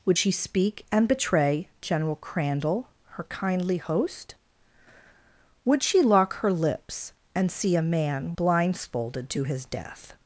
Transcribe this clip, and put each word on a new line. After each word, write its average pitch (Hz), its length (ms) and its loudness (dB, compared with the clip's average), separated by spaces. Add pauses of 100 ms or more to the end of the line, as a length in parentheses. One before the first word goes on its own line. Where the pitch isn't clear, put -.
Would 180 140 4
she - 140 2
speak - 640 -2
and 220 160 4
betray 156 600 2 (120)
General 156 360 -2
Crandall, 151 720 -2 (240)
her - 120 -10
kindly 185 540 -2
host? - 560 -4 (1300)
Would 277 180 4
she 370 200 4
lock 202 340 4
her 202 160 0
lips - 600 -2 (220)
and 185 160 0
see 185 240 0
a 165 80 2
man 160 540 -2
blindfolded 170 920 -2
to 139 120 -2
his 131 220 -4
death? - 480 -12 (140)